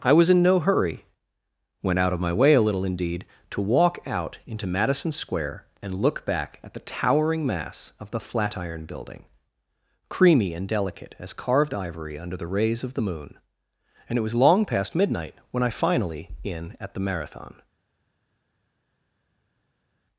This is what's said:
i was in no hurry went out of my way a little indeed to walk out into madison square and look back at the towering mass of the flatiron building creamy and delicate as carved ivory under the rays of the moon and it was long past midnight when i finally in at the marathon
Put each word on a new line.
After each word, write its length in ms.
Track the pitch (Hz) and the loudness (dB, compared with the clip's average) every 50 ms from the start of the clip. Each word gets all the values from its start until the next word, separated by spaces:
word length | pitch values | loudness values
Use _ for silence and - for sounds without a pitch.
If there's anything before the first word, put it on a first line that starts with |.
| - | 6
i 100 | 127 143 | 6 6
was 180 | 165 170 170 | 6 8 6
in 100 | 185 180 | 6 6
no 180 | 175 180 190 180 | 6 6 4 4
hurry 460 | 143 180 190 135 95 85 - - - _ _ _ _ _ _ _ _ _ _ _ _ _ _ _ - | 4 2 2 2 2 0 -2 -6 -12 _ _ _ _ _ _ _ _ _ _ _ _ _ _ _ 0
went 160 | 95 90 92 | 2 2 4
out 140 | 92 90 90 | 4 2 2
of 60 | 85 | 0
my 120 | 90 85 | 0 0
way 220 | 85 98 127 147 156 | 2 4 6 6 6
a 80 | 127 | 6
little 240 | 107 107 101 92 95 | 4 2 2 0 -2
indeed 400 | 95 92 85 90 85 85 87 - _ - _ _ _ | -2 -2 -2 -2 -4 -4 -6 -8 _ -20 _ _ _
to 100 | - - | -6 -4
walk 380 | 101 98 117 151 175 170 - - - | 0 2 4 4 4 2 0 -4 -8
out 320 | 143 117 90 82 - - - _ | -4 -4 -4 -4 -4 -8 -12 _
into 220 | - 113 107 - | -12 -10 -6 -4
madison 440 | 92 87 92 107 123 139 - - 160 | -2 0 0 0 0 0 -2 -2 -4
square 540 | 147 - - - 95 85 76 71 - - - _ _ _ | -6 -6 -8 -4 -4 -4 -4 -4 -6 -10 -16 _ _ _
and 140 | - 98 92 | -8 -8 -4
look 280 | 92 110 147 151 - - | 0 0 0 -2 -2 -4
back 340 | - 90 80 73 - - - | -4 -4 -4 -4 -8 -12 -20
at 140 | - - - | -20 -14 -14
the 40 | - | -14
towering 640 | _ - - - - 120 135 151 151 160 160 160 156 | _ -12 -8 -2 0 2 2 2 2 0 -2 -2 -2
mass 480 | 127 98 82 - 73 - - - - _ _ | -2 -2 -2 -4 -8 -10 -14 -16 -18 _ _
of 120 | - - | -14 -8
the 80 | - 113 | -8 -8
flatiron 680 | - - - 113 107 104 - 98 87 85 85 80 80 | -8 -4 -2 0 0 0 -2 -4 -6 -6 -6 -8 -8
building 400 | 80 80 69 60 - - 50 50 _ _ _ _ _ _ _ _ _ _ _ _ _ _ _ _ | -8 -10 -10 -10 -12 -14 -16 -18 _ _ _ _ _ _ _ _ _ _ _ _ _ _ _ _
creamy 460 | _ - - 180 180 165 127 101 90 82 | _ 2 6 6 8 8 6 4 2 -2
and 160 | 85 98 95 | -4 -4 -2
delicate 460 | 110 107 101 92 - - - - - | 0 0 0 -2 -4 -8 -16 -18 -14
as 160 | - - - - | -12 -12 -12 -10
carved 400 | - - - 123 143 147 147 - | -8 -2 2 2 2 2 0 -2
ivory 460 | 104 92 87 78 82 78 78 76 73 | -4 -4 -4 -6 -8 -8 -8 -8 -8
under 180 | 85 87 90 | -6 -6 -6
the 80 | 85 85 | -6 -4
rays 400 | 85 95 101 110 113 113 117 - | -2 0 0 2 2 0 -2 -4
of 100 | 123 131 | -6 -4
the 80 | - | -4
moon 380 | 110 101 85 78 73 - - - _ _ _ _ _ _ _ _ _ _ _ _ _ - | -2 -2 -4 -6 -8 -14 -16 -20 _ _ _ _ _ _ _ _ _ _ _ _ _ -2
and 80 | 117 | -2
it 60 | 123 110 | 0 0
was 100 | 110 117 | 0 2
long 320 | 117 127 147 175 208 214 | 4 6 6 6 4 2
past 300 | - 120 98 98 - - | 0 0 -2 -2 -2 0
midnight 400 | 160 196 180 120 87 80 76 - - _ _ | 0 0 0 0 -4 -4 -8 -12 -18 _ _
when 120 | - 123 123 | -2 -2 -2
i 60 | 120 | -2
finally 600 | - - 170 170 180 143 101 85 80 76 - - - - - | -2 -2 0 0 2 0 0 -2 -4 -8 -10 -12 -14 -8 -6
in 340 | 104 87 82 85 85 - _ | -6 -6 -6 -8 -10 -10 _
at 140 | 104 95 _ | -14 -10 _
the 60 | 95 | -4
marathon 600 | 98 98 92 82 76 - - - - - - - _ _ _ _ _ _ _ _ _ _ _ _ _ _ _ _ _ _ _ _ _ _ _ _ _ _ _ _ _ _ _ _ _ _ _ _ _ _ _ _ _ _ _ _ _ _ _ _ _ _ _ | -4 -2 -2 -4 -6 -8 -12 -16 -16 -16 -18 -20 _ _ _ _ _ _ _ _ _ _ _ _ _ _ _ _ _ _ _ _ _ _ _ _ _ _ _ _ _ _ _ _ _ _ _ _ _ _ _ _ _ _ _ _ _ _ _ _ _ _ _